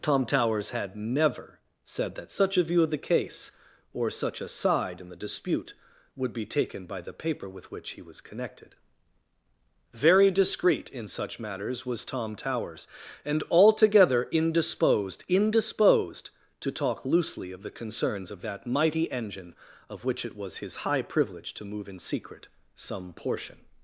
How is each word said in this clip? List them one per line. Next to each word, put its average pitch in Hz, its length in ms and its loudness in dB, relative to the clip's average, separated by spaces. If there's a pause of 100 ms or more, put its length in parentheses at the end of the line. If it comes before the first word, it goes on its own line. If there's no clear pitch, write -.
Tom 139 240 2
Towers 113 460 0
had 101 240 -6
never 123 640 -2 (260)
said 98 300 -4
that - 160 -10
such 190 260 2
a 180 60 4
view 170 180 2
of 156 80 2
the 151 80 -2
case, - 540 0 (400)
or 117 180 0
such - 300 -2
a 95 80 -6
side 113 540 0
in 90 80 -12
the 87 60 -12
dispute, 107 580 -4 (420)
would 127 160 -4
be 110 140 -4
taken 107 400 -2
by 92 160 -8
the 90 120 -10
paper 151 360 -6
with 95 200 -14
which 90 220 -8
he 98 100 -12
was 82 200 -14
connected. - 540 -12 (1160)
Very 180 380 6
discreet 180 600 2
in 113 180 -8
such - 320 -6
matters 107 460 -6
was 120 200 -4
Tom 110 300 -4
Towers, 107 520 -4 (380)
and 151 240 0
altogether 185 840 8
indisposed 156 960 2
indisposed 196 1000 4 (300)
to 135 120 -4
talk 131 320 -2
loosely 127 480 0
of 92 100 -12
the 104 80 -8
concerns 107 600 -4
of 98 120 -10
that 101 240 -8
mighty 156 460 0
engine 98 420 -8 (360)
of 107 140 -12
which 127 200 0
it 110 120 -8
was 101 220 -6
his 95 180 -4
high 143 260 0
privilege 98 520 -2
to - 100 -10
move 101 240 -8
in 95 100 -12
secret - 500 -4 (260)
some 92 380 -6
portion. - 460 -6 (260)